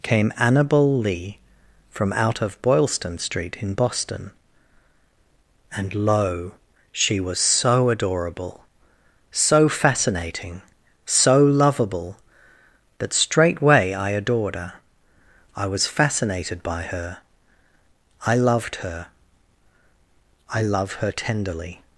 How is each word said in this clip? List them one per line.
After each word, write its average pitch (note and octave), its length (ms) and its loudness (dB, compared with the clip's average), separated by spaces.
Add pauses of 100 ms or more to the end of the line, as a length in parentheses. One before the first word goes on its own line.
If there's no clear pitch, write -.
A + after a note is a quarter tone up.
Came A2 340 2
Annabel C#3+ 600 4
Lee G2 400 -4 (540)
from G2 220 -2
out A2+ 280 0
of G#2 200 -6
Boylston B2 580 0
street - 400 -8
in G2 140 -6
Boston. G2 580 -4 (1400)
And G2 180 -6
lo, G2+ 600 0 (400)
she - 260 -2
was F2+ 200 -4
so B2+ 500 2
adorable, F#2 720 -4 (680)
so D#3 360 4
fascinating, F#2 960 -2 (440)
so C3+ 380 4
lovable, B2+ 760 2 (800)
that - 140 -6
straightway D3 800 4
I G2 180 -4
adored G#2 440 -2
her; F2+ 200 -10 (840)
I G2+ 100 -2
was F#2+ 180 -2
fascinated G#2 760 -2
by E2+ 200 -4
her; F2 340 -8 (1080)
I A2+ 100 2
loved B2 420 2
her. E2+ 300 -10 (1400)
I A2+ 120 -2
love G2+ 320 0 (100)
her G#2 80 0
tenderly. F2+ 680 -6 (180)